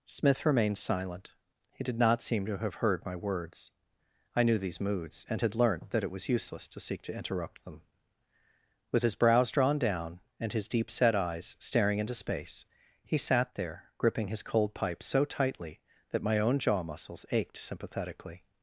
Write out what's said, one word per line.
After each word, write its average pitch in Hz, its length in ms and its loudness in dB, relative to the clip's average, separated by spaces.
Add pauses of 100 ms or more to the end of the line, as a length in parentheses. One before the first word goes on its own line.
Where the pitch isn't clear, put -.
Smith - 400 2
remained 110 340 2
silent; 92 560 -2 (400)
he - 80 -8
did 120 160 -2
not 117 240 4
seem 107 240 0
to 104 100 -4
have 95 180 -4
heard 98 300 0
my 90 100 -4
words. 90 540 -6 (640)
I 120 60 4
knew 117 160 4
these 92 240 -4
moods 95 460 -4
and 113 140 -2
had 110 160 0
learnt 110 340 2
that 101 140 0
it 80 60 -4
was 95 180 -4
useless 113 400 -2
to - 120 -6
seek - 220 -2
to - 160 -8
interrupt 90 460 -6
them. 76 160 -12 (1080)
With 117 120 4
his 117 120 2
brows 120 360 6
drawn 143 280 2
down, 87 420 -2 (180)
and 110 140 -4
his 110 160 0
deep 113 200 0
set 117 260 4
eyes 85 440 -2
staring 104 400 2
into 107 160 -2
space, - 500 -4 (380)
he - 140 -2
sat 127 380 2
there 87 440 -6
gripping 110 300 2
his 110 140 -2
cold 107 300 0
pipe 90 300 -4
so 139 220 2
tightly 110 560 -4 (300)
that 95 120 -2
my 110 160 2
own 120 200 2
jaw 101 240 0
muscles 80 500 -6
ached 113 240 -2
sympathetically. - 880 -8 (180)